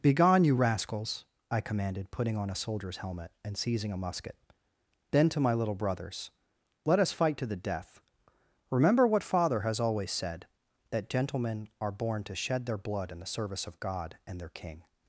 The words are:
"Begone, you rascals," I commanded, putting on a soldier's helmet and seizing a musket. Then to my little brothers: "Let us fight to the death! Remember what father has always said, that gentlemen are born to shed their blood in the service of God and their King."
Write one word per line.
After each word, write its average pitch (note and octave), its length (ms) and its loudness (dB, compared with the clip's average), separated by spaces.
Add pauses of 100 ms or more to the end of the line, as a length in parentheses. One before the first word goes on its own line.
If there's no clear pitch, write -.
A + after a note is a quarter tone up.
"Begone, F3 420 8
you C#3+ 120 6
rascals," A2+ 720 0 (260)
I A#2 80 2
commanded, G2 500 -4
putting A2+ 280 -2
on G2+ 120 -2
a F#2 60 -4
soldier's G2 420 -6
helmet F2+ 340 -8 (120)
and G#2 140 -6
seizing A2 340 -2
a F#2 60 -4
musket. - 400 -8 (760)
Then D3+ 160 6
to D3+ 140 0
my B2 120 4
little A2 200 0
brothers: F#2 580 -4 (540)
"Let F3 140 4
us F3 120 2
fight D#3 260 0
to C3+ 80 -4
the G#2 120 -4
death! F2 420 -6 (720)
Remember G3 360 6
what G#3+ 180 2
father E3 380 2
has A2 160 0
always A2 340 0
said, E2+ 340 -6 (440)
that A2 200 -4
gentlemen A#2 580 -2 (140)
are G#2 100 -2
born G#2+ 320 -2
to F#2+ 120 -8
shed B2+ 300 -4
their A2+ 120 -2
blood G2 340 -4
in E2+ 80 -10
the F2+ 60 -12
service G2+ 420 -6
of - 140 -14
God F#2 440 -6
and F2+ 140 -8
their E2+ 100 -10
King." D#2+ 360 -12 (220)